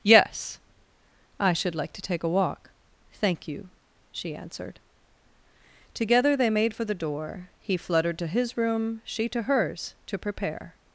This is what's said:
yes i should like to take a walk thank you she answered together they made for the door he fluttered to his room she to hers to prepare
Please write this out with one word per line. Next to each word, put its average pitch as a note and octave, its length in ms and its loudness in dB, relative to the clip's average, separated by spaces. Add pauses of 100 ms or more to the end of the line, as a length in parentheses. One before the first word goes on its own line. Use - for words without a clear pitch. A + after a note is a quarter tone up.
yes - 560 6 (800)
i F#3+ 140 4
should E3 220 -2
like D3+ 180 -6
to - 80 -14
take E3+ 220 -4
a E3 60 0
walk E3+ 420 0 (500)
thank F#3 260 0
you D3+ 220 -10 (440)
she D#3 220 -8
answered - 460 -12 (1120)
together B3 440 4
they B3 120 4
made G#3+ 260 2
for A#3 120 -6
the G#3 100 -2
door D#3 560 -6 (120)
he F#3 160 -2
fluttered E3 420 0
to E3+ 80 -4
his A#3 300 -2
room A3+ 480 -2
she A#3 240 -4
to A#3 140 -4
hers G#3 520 -2 (120)
to F#3+ 100 -4
prepare F3+ 580 -6 (180)